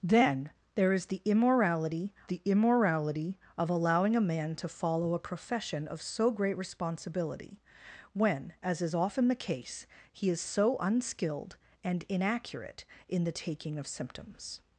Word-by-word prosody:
Then, 165 - +5 0.2
there 190 -3 +5
is 190 -1 0
the 190 -1 -5
immorality 205 -6 +3
the 180 -2 -5
immorality 190 -6 +3 0.2
of 170 +1 0
allowing 170 +5 +3
a 235 - +4
man 160 -4 0
to 175 - -5
follow 170 0 -1
a - - 0
profession 170 -4 -5
of 160 - -9
so 230 +2 +2
great 195 -4 -1
responsibility, 175 +1 -5 0.5
when, 195 -7 +1
as 180 -2 -2
is 170 0 -1
often 200 +9 +2
the 255 - +4
case, - - -6 0.2
he 195 - -2
is 170 -1 0
so 215 +8 +2
unskilled 190 -6 -2 0.3
and 180 -2 -2
inaccurate 200 +5 -3 0.2
in 180 -2 0
the 170 - 0
taking 155 -1 -6
of 140 -1 -7
symptoms. - - -9
180 Hz, 145 wpm, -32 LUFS, 165-205 Hz, 0.5 s, Then